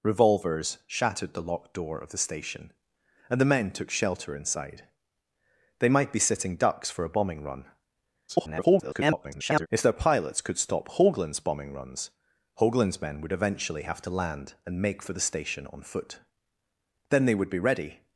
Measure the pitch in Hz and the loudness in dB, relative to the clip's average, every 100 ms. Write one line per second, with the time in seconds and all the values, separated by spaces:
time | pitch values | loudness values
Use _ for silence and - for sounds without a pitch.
0 | 107 101 110 101 90 80 76 - _ - | 0 6 6 6 0 -2 -4 -8 _ -2
1 | 120 98 92 90 82 85 - - 80 80 | 0 -2 -8 -8 -6 -6 -6 -8 -6 -8
2 | 73 104 - 78 - - 87 _ _ _ | -8 -6 -4 -6 -8 -12 -14 _ _ _
3 | _ _ _ 123 135 139 98 - 95 - | _ _ _ 2 4 4 0 -4 -6 0
4 | 104 90 - 71 73 - 71 - - _ | 0 0 -6 -8 -4 -4 -6 -14 -20 _
5 | _ _ _ _ _ _ _ _ 120 139 | _ _ _ _ _ _ _ _ 4 4
6 | 139 110 - 107 95 87 113 - - - | 4 0 2 0 -2 2 2 2 -8 -6
7 | 82 107 98 78 73 67 67 _ _ _ | -2 0 0 -4 -8 -10 -14 _ _ _
8 | _ _ _ - 156 156 - 190 - - | _ _ _ -2 -2 0 4 4 2 0
9 | 143 - 71 69 - 151 - 113 120 - | 0 0 -4 -8 0 0 2 4 4 4
10 | 165 135 76 - - 87 - 85 - - | 2 2 0 -4 -4 -4 -2 -2 -2 4
11 | 190 113 80 71 87 73 71 69 65 64 | 6 6 -4 -2 -4 -4 -6 -10 -10 -10
12 | - _ _ _ _ - 113 123 101 - | -12 _ _ _ _ 2 2 4 2 0
13 | 76 73 78 90 104 90 - 78 80 80 | -6 -6 -6 0 0 -2 -6 -6 -6 -8
14 | - 92 87 73 69 - - 90 101 - | -4 -2 -2 -6 -12 -14 -8 -2 -2 -2
15 | - 85 - 78 76 - 69 71 - - | -8 -4 -4 -4 -6 -8 -10 -16 -8 -8
16 | - - _ _ _ _ _ _ _ _ | -8 -20 _ _ _ _ _ _ _ _
17 | _ 143 127 104 95 92 110 135 76 - | _ 4 6 4 2 2 2 0 -4 -12
18 | _ | _